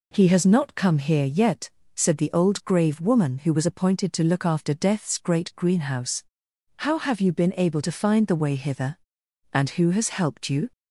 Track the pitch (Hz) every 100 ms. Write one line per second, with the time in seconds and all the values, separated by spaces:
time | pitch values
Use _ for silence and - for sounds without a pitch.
0 | _ - 185 185 185 233 294 - 185 151
1 | 139 156 139 156 233 - - _ - -
2 | - 147 147 170 185 202 - 180 160 147
3 | 175 254 151 131 170 151 165 - 185 190
4 | 180 - 165 175 170 156 - 147 190 214
5 | - - - 165 175 - 175 180 139 127
6 | 123 - _ _ _ _ _ - 269 311
7 | 277 220 190 170 175 - 180 151 156 -
8 | 208 214 214 165 151 139 139 135 135 160
9 | _ _ _ _ _ 139 139 - 170 190
10 | 226 - 160 - - 139 226 _ _